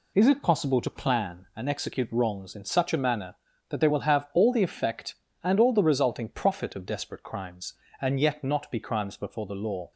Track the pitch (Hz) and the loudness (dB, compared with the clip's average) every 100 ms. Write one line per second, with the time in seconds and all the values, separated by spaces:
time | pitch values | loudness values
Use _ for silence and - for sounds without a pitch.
0 | _ 196 226 285 - 160 139 127 - - | _ 4 6 6 2 2 2 0 0 -4
1 | - 123 95 87 - - 131 143 - - | -2 0 -2 -8 -14 -8 -4 -4 -4 -4
2 | 123 117 117 101 95 104 95 - 170 156 | -2 0 0 -2 -10 -12 0 0 2 0
3 | 131 113 90 - _ _ _ 131 156 147 | 0 -2 -6 -14 _ _ _ 0 2 2
4 | 123 143 - 170 226 233 190 - 113 - | 2 2 2 2 4 4 -2 0 -4 -4
5 | - - _ _ 180 196 240 214 160 135 | -14 -16 _ _ -2 4 4 4 4 4
6 | 131 - 113 - 196 - - 98 92 107 | 2 0 -8 0 -2 0 -6 -6 -6 -8
7 | - - - 104 92 90 - _ _ - | -8 -12 -8 -8 -8 -12 -16 _ _ -4
8 | 135 135 151 - 135 143 - 113 - 110 | -2 2 0 0 -2 -2 -2 -8 -2 -4
9 | 101 - 101 - 101 98 107 95 87 | -4 -6 -8 -6 -6 -6 -4 -6 -8